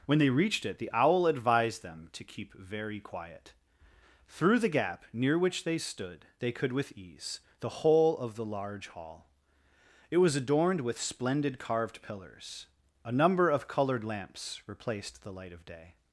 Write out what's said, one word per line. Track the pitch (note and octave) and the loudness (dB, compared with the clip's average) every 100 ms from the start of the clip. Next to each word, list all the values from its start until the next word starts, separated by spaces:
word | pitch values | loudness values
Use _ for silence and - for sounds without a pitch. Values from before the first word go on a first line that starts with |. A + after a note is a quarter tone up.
When | - D3+ | 2 4
they | C#3 | 6
reached | B2+ G#3+ - | 4 2 0
it | G#2+ F#2 | -4 -6
the | A2 | -4
owl | A2+ C#3 F3+ E3+ | 4 6 6 4
advised | C#3 A#2 A#2 A#2 A2 | 2 4 4 4 -4
them | F2+ E2 D#2+ | -12 -14 -16
to | - | -16
keep | - - G2+ - | -14 -14 -14 -16
very | F#2+ G#2+ G#2+ G#2 | -12 -8 -8 -10
quiet. | - F#2 E2+ D#2 - _ _ _ - _ _ _ _ | -10 -12 -12 -16 -20 _ _ _ -20 _ _ _ _
Through | - E3 A#3 | 2 4 6
the | A3 | 4
gap | D3+ G2 F2 - | 0 0 -6 -10
near | A2+ C3+ E3 | -2 2 2
which | F3+ F3+ E3+ | 2 0 -4
they | E3 | -4
stood | - - F#2 E2 - _ | -4 -8 -10 -12 -20 _
they | B2 | -6
could | A#2+ C3+ | -2 -2
with | B2+ C3+ G2+ | -2 -6 -12
ease | F2+ D2+ - - _ _ | -18 -14 -12 -12 _ _
the | A#2 - | -10 0
whole | D#3+ D#3+ D#3+ D#3+ | 4 6 4 2
of | B2 G#2+ | -6 -6
the | A2 | -6
large | G2+ G2+ G#2 - | -6 -8 -10 -14
hall. | - D#2+ E2 _ _ _ _ _ _ _ _ _ | -16 -16 -18 _ _ _ _ _ _ _ _ _
It | E3 | 4
was | F3+ C#3 | 4 2
adorned | B2 D3 F3 F3+ | 2 2 4 2
with | A#2+ - | -2 -4
splendid | - - B2 C#3+ C#3+ B2+ | -8 -2 0 0 0 -4
carved | - A2+ A2 - | -4 -2 -2 -8
pillars; | - G#2 E2 G#1+ - - - _ _ _ | -12 -12 -12 -18 -16 -16 -18 _ _ _
a | A#2 | -4
number | B2+ E3+ F#3 F3 | 2 4 6 4
of | C#3+ - | 2 0
coloured | - C3+ B2 A2 | 0 2 0 -4
lamps | G#2 F2 - - - - | -8 -10 -12 -14 -14 -14
replaced | G2+ - G#2 - - | -10 -6 -6 -8 -14
the | G#2 | -14
light | F#2+ F#2 | -12 -14
of | E2+ E2+ | -16 -16
day. | E2 E2+ _ _ | -18 -18 _ _